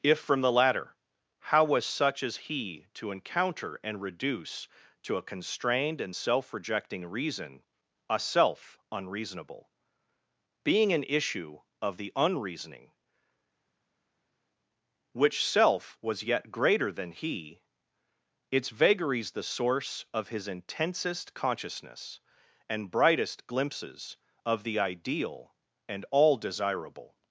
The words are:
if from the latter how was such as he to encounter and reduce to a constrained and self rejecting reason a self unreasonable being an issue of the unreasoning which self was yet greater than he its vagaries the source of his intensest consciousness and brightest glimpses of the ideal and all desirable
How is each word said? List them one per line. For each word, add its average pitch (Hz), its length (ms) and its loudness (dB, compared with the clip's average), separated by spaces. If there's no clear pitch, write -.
if 147 140 6
from 139 240 0
the 131 100 4
latter 120 440 4
how 156 180 6
was 143 220 4
such - 380 0
as - 240 -6
he 104 480 -6
to 107 160 -6
encounter 101 720 -4
and 104 180 -6
reduce 95 680 -4
to 117 120 -2
a 95 60 0
constrained 123 800 -4
and 92 140 -8
self 123 400 -2
rejecting 101 520 -4
reason 90 580 -6
a 110 80 2
self - 600 2
unreasonable 92 760 -8
being 202 300 4
an 147 100 2
issue 92 560 -2
of 101 180 -4
the 101 180 -8
unreasoning 95 760 -2
which 143 340 2
self 175 560 4
was 110 220 -2
yet 117 320 0
greater 127 400 2
than 87 200 -6
he 90 500 -8
its 131 180 0
vagaries 139 600 2
the 101 120 -6
source 127 680 -2
of 110 160 -4
his 104 180 -6
intensest 170 880 -6
consciousness - 880 -6
and 107 220 -4
brightest 127 560 2
glimpses 123 720 -6
of 113 180 0
the 107 160 -2
ideal 92 760 -4
and 98 220 -8
all 147 260 8
desirable 95 800 -4